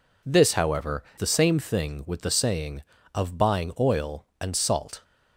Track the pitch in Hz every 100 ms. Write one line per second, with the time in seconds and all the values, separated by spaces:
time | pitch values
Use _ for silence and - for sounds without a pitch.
0 | _ _ 139 170 151 - 82 73 76 73
1 | - - 98 - 165 165 - 104 76 73
2 | 71 87 87 - 120 85 76 69 - _
3 | _ - 90 87 104 98 85 - 131 101
4 | 73 73 _ _ 95 90 - 87 - -
5 | _ _ _